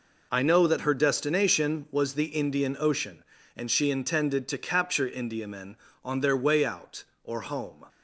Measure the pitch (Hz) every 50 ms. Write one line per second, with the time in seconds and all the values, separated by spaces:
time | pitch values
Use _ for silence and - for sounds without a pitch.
0 | _ _ _ _ _ _ 123 123 131 151 170 180 175 156 156 123 101 147 143 127
1 | 151 147 - - - 147 160 196 208 185 - - 151 147 156 156 143 - - 143
2 | 143 135 135 143 156 151 151 156 147 143 135 139 139 135 139 - 151 156 143 -
3 | - 101 87 78 _ _ - - - _ _ - 120 117 - - 147 143 139 135
4 | 127 - 165 156 151 143 139 135 131 - 147 135 - - 175 180 180 180 - -
5 | 135 123 127 127 123 117 113 113 107 104 101 98 95 98 101 _ - - _ _
6 | _ 127 131 135 135 139 135 131 123 147 156 156 139 120 98 87 - - - -
7 | - _ _ _ _ 117 117 113 104 - 147 135 113 90 78 76 - - _ _